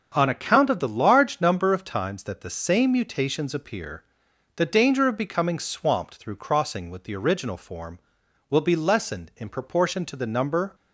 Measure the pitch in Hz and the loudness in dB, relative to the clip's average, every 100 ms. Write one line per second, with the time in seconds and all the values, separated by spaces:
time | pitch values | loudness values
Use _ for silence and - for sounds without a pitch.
0 | _ 147 135 123 - 233 277 196 127 110 | _ 2 2 0 4 4 6 0 -2 4
1 | 156 262 277 - 170 180 190 190 - - | 6 6 4 2 2 2 0 0 -2 -4
2 | 95 98 - 98 98 - - 196 262 254 | -4 -6 -10 -10 -10 -6 0 2 4 2
3 | 233 - 135 - 143 143 - 98 78 76 | -2 -2 -2 -2 -6 -6 -8 -10 -10 -14
4 | _ _ _ _ _ - 165 214 262 269 | _ _ _ _ _ -2 2 4 4 4
5 | 269 214 208 - 170 170 - - 160 113 | 2 0 -4 -2 -2 -2 -6 -2 0 0
6 | - - - 101 - 151 - 101 85 90 | -2 -12 -12 -12 0 0 0 -6 -8 -12
7 | - 98 120 185 123 90 - 85 82 85 | -8 -2 0 0 -4 -8 -10 -10 -10 -14
8 | _ _ _ _ _ 143 156 165 156 214 | _ _ _ _ _ 0 2 0 2 0
9 | - 92 85 _ 110 - - 170 175 185 | 0 -8 -10 _ -10 -8 -4 0 0 -2
10 | 165 135 120 117 143 165 196 _ _ | -8 -6 -4 -2 0 -2 -4 _ _